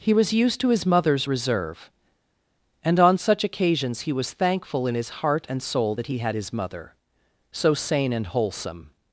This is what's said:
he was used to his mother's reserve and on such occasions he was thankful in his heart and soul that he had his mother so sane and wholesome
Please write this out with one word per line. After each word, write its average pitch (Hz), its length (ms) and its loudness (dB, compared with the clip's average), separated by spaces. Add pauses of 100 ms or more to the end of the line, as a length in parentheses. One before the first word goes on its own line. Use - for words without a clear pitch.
he 214 140 2
was 220 180 2
used 233 280 2
to 254 80 2
his 226 140 2
mother's 160 460 2
reserve 120 640 -4 (920)
and 175 160 2
on 180 180 8
such 208 260 0
occasions 151 580 -2
he 156 100 -4
was 131 220 -4
thankful 180 520 -2
in 120 80 0
his 120 160 -4
heart 151 400 -2
and 131 140 -6
soul 107 320 -2
that 117 140 -6
he 131 100 -4
had 113 180 -2
his 107 180 -6
mother 92 440 -8 (560)
so 156 240 2
sane 139 360 -2
and 113 140 -2
wholesome 90 680 -4 (180)